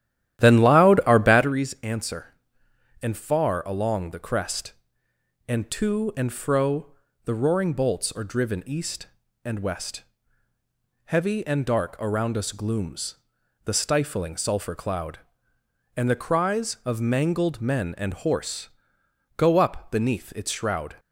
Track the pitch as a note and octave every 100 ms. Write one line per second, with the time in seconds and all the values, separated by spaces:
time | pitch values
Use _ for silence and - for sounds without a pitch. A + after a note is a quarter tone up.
0 | _ _ _ _ A#2 A#2 A2+ D3+ F#3+ F#3+
1 | - A#2 A2 A#2 C#3 C3+ C3+ - A2 A2+
2 | - E2+ - _ _ _ _ _ _ _
3 | A#2+ A2 - D3+ C#3+ F2+ - G2 A2 G#2
4 | F2 E2+ - A2+ F2 - - _ _ _
5 | _ _ _ _ - A#2+ A2 - G#3 G#3
6 | A3 - B2 - - C#3 C#3 D3 - -
7 | _ _ - A2+ C#3+ F#3 F#3 C3+ C3 F2+
8 | - - G2+ A#2+ A#2+ F#2 G#2 D3+ - -
9 | - _ _ _ A#2+ G#2 G2 F2 - -
10 | _ _ _ _ _ _ _ _ _ _
11 | - E3 F#3 G#3+ D3+ C#3+ B2 A2+ F2 -
12 | A2 A2 A2+ A2 G2 G2+ G#2+ A2+ F2 -
13 | - - _ _ _ _ - G#2 - D3+
14 | C#3+ G#2 E2 - - G#2 - E2 G#2 F#2
15 | D#2+ - _ _ _ _ _ _ _ -
16 | B2 A#2+ - E3 F3+ G#3+ A3+ - B2 A2+
17 | A#2 B2+ D#3+ F3 E3+ D#3 A2+ C3+ F2 D#2+
18 | G2 F2+ D#3+ G#2+ - - - _ _ _
19 | _ _ _ - D#3+ E3+ D#3+ - - A2
20 | A#2+ G#2+ - - - - A2 F2+ D2 -
21 | _